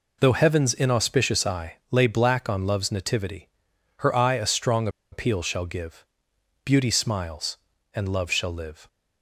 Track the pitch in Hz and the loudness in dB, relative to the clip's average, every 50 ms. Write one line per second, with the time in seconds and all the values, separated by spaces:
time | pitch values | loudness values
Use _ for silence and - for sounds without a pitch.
0 | _ _ _ _ - 131 120 - 156 160 156 156 139 123 - - 139 131 123 113 | _ _ _ _ 4 4 6 6 4 4 4 4 2 2 0 0 0 2 2 0
1 | - - - 135 117 - 113 - - 104 92 87 82 85 - _ _ _ - 123 | 0 2 2 0 2 2 0 0 0 -2 -4 -4 -8 -12 -16 _ _ _ 2 2
2 | 127 120 104 113 117 123 127 127 _ - 104 95 95 98 101 101 98 - 107 95 | 2 2 2 2 2 2 2 0 _ -4 -4 -2 0 0 -2 -2 -2 -4 -4 -4
3 | - - - 110 98 92 92 90 - _ _ _ _ _ _ _ _ _ _ _ | -4 -4 -4 -4 -4 -6 -10 -12 -16 _ _ _ _ _ _ _ _ _ _ _
4 | - 143 - 123 123 127 131 120 107 - - - - 127 117 113 113 104 - _ | -2 0 2 2 2 2 0 -2 -2 -2 -4 -2 0 0 0 2 0 -2 -6 _
5 | _ _ - - - 123 110 90 80 - - 92 90 87 - 90 85 80 - - | _ _ -16 -4 -2 0 0 0 -2 -4 -4 -4 -6 -6 -6 -8 -8 -10 -12 -18
6 | _ _ _ _ _ _ _ _ _ _ _ _ _ - 135 139 131 117 - - | _ _ _ _ _ _ _ _ _ _ _ _ _ 4 4 4 4 2 0 0
7 | - 120 107 95 87 82 78 73 - - - _ _ _ _ _ _ _ _ 107 | 0 -2 -2 -2 -4 -6 -8 -8 -10 -10 -10 _ _ _ _ _ _ _ _ -4
8 | 101 95 95 95 90 87 - - - 90 85 85 82 78 78 - - _ _ _ | -4 -2 -2 -2 -2 -2 -2 -4 -2 -4 -6 -6 -10 -10 -12 -16 -20 _ _ _
9 | _ _ _ _ | _ _ _ _